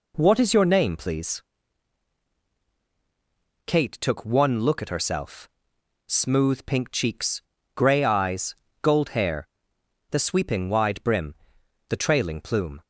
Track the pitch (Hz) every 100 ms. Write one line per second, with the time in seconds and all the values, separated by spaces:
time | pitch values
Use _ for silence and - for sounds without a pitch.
0 | _ - 165 214 240 214 185 190 120 82
1 | 92 80 85 - _ _ _ _ _ _
2 | _ _ _ _ _ _ _ _ _ _
3 | _ _ _ _ _ _ - 170 135 -
4 | - 113 110 123 143 117 123 151 104 85
5 | - 80 71 - - _ _ _ _ _
6 | _ - - 135 139 131 - 131 123 -
7 | 120 - - - _ _ _ - 131 143
8 | 135 104 95 95 - - _ _ 151 151
9 | 147 117 92 76 - _ _ _ _ _
10 | _ 147 - 185 185 104 92 107 107 101
11 | - 107 76 - _ _ _ _ _ 113
12 | - 147 90 78 - 110 85 73